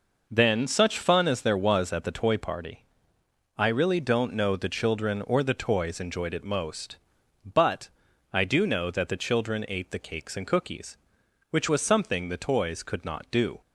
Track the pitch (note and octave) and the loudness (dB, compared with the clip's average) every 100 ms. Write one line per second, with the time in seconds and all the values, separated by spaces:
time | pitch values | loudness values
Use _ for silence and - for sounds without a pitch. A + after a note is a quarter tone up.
0 | _ _ _ A2 A#2 A2 C3+ - G#3+ - | _ _ _ 4 4 4 0 4 2 4
1 | - F3+ F3 B2+ A2+ G2+ G2+ G2+ F2+ E2+ | 2 4 4 0 2 2 4 2 2 -4
2 | - - A2+ A2 - E2 E2+ - _ _ | -4 -2 0 0 -4 -8 -10 -16 _ _
3 | _ _ _ _ _ - A2 A2+ F3+ F3+ | _ _ _ _ _ 0 0 2 2 0
4 | B2+ A#2+ B2 A2 G2+ F#2+ F#2 - A#2 G#2+ | 2 2 2 0 0 0 -2 0 0 0
5 | G#2+ G2+ - B2+ C3+ B2+ - G2+ E2 - | 0 -2 0 0 0 -2 0 0 0 -6
6 | F2+ F2+ E2+ E2+ F2 G2+ D#2+ - - - | -6 -4 -4 -6 -4 -4 -4 -8 -14 -16
7 | _ _ _ _ G2 D3+ D#3+ F#2+ - _ | _ _ _ _ 0 4 4 0 -12 _
8 | _ _ _ F#2+ F#2+ C#3+ G3 G2+ F2 F2 | _ _ _ 0 2 2 2 0 0 -2
9 | - F#2+ - A#2+ A2 A2 G#2+ F#2+ F2 F#2+ | -2 -4 0 -2 0 -6 -4 -6 -6 -10
10 | - D#2+ - - F#2+ F3 - D2 - - | -8 -12 -10 -10 -2 -2 -2 -12 -12 -20
11 | _ _ _ _ _ D#3+ E3 D3 - G#3+ | _ _ _ _ _ -2 0 0 4 2
12 | F3 F2+ F2 F2 - C3 E2+ E2 - F2 | 2 -4 -4 -4 -2 0 0 -6 -6 -6
13 | E2 D#2 - A#2 G#2 - _ | -6 -10 -2 0 0 -4 _